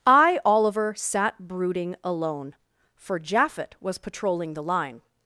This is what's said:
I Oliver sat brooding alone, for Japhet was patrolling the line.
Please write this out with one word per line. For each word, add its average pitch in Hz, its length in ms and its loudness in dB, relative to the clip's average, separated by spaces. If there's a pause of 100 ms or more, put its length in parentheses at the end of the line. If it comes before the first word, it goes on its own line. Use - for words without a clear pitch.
I 302 380 6
Oliver 214 520 2
sat 202 520 -4
brooding 180 560 -4
alone, 156 520 -4 (400)
for 185 240 -6
Japhet 185 600 -2
was 185 200 -8
patrolling 170 560 -6
the 151 80 -10
line. 151 400 -6 (220)